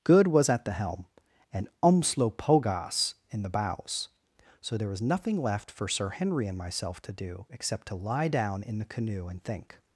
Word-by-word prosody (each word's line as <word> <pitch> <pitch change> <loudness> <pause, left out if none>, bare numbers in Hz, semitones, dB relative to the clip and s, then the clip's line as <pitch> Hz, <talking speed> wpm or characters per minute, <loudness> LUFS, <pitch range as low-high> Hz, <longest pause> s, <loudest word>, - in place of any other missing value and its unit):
Good 185 +4 +9
was 155 -5 +6
at 120 -2 +2
the 105 - -2
helm 95 -3 -5 0.5
and 95 +2 -4 0.2
Umslopogaas 145 - +4 0.2
in 105 - -5
the 95 - -5
bows, 95 -2 -3 0.5
so 115 - -4
there 110 -1 -3
was 100 0 -6
nothing 180 - 0
left 105 -3 -2
for 105 - -6
Sir 100 +1 0
Henry 155 - -1
and 95 -1 -6
myself 90 0 -5
to - - -10
do 95 -2 -10
except - - -5
to 100 - -7
lie 115 - -1
down 105 -11 -1
in 110 0 -6
the 110 - -5
canoe 110 -6 -5
and 90 0 -11
think. - - -9
105 Hz, 185 wpm, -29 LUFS, 95-145 Hz, 0.5 s, Good